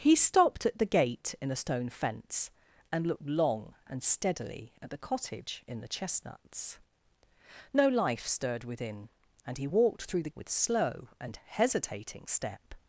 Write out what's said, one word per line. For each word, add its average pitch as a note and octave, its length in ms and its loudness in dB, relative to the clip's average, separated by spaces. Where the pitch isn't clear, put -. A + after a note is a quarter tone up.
He D#4 140 8
stopped - 500 6
at - 140 0
the G#3+ 80 4
gate C3 560 2
in C#3 60 -2
the C3 60 0
stone B2 320 -2
fence, - 640 -4
and E3 140 0
looked E3 220 -2
long C#3+ 480 0
and C3 140 -6
steadily - 800 0
at - 80 -14
the C#3+ 80 -10
cottage - 720 -8
in A#2+ 140 -8
the - 60 -12
chestnuts. - 920 -6
No C#4 160 4
life G3 380 0
stirred A#2+ 380 -2
within, A2+ 460 -8
and B2+ 140 -8
he C#3 80 -4
walked G#3 380 2
through F3 180 -2
the D3+ 140 -6
with - 140 -12
slow F#3+ 580 0
and A2+ 240 -10
hesitating - 800 -2
step. - 480 -6